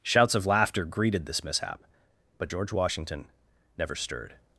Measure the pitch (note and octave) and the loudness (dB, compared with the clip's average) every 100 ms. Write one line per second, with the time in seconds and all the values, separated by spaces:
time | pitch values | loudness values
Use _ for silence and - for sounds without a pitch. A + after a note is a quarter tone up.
0 | - A#2+ A#2+ A2 F#2+ G2+ G#2 G#2 E2 G#2 | 4 6 6 4 4 4 4 0 -2 0
1 | A2 G2 D#2 - D#2 - - - _ _ | 2 0 -2 -6 -4 -4 -4 -10 _ _
2 | _ _ _ _ D#2+ F2 G2 G2+ F2+ - | _ _ _ _ -6 -4 -4 0 0 -2
3 | D#2+ D2+ - _ _ _ _ - D#2+ - | -6 -10 -12 _ _ _ _ -6 -6 -6
4 | - B1+ G1+ - _ | -8 -10 -12 -20 _